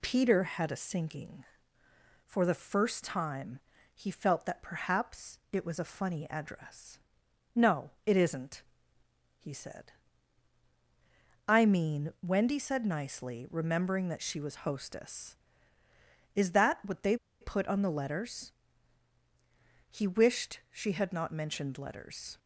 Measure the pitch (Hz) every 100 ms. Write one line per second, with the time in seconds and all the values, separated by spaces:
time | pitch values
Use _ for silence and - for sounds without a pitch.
0 | - 247 247 185 190 - 165 135 - 185
1 | 160 143 - - - _ _ _ _ _
2 | _ _ _ 202 180 170 - 202 233 -
3 | - 196 160 135 113 131 _ _ _ _
4 | 196 - 196 170 - - - 170 - 190
5 | 247 - - - _ 190 170 165 160 -
6 | 190 160 147 156 151 - - - - -
7 | _ _ _ _ _ 233 233 151 - _
8 | - 190 170 131 131 - _ _ _ _
9 | _ _ _ _ 156 139 - - - _
10 | _ _ _ _ _ _ _ _ _ _
11 | _ _ _ _ - 220 220 185 160 147
12 | 147 - 175 185 240 285 - 269 220 156
13 | 135 - 127 120 123 165 165 165 185 190
14 | 180 156 - 156 143 - - 139 - -
15 | - - - - _ _ _ _ _ _
16 | _ _ _ 202 190 196 226 - 196 180
17 | 196 233 _ _ - 202 190 196 196 147
18 | 139 151 240 - - _ _ _ _ _
19 | _ _ _ _ _ _ _ _ _ -
20 | 202 185 233 - - - _ - 220 170
21 | 190 175 165 156 151 - 143 135 139 -
22 | - - - -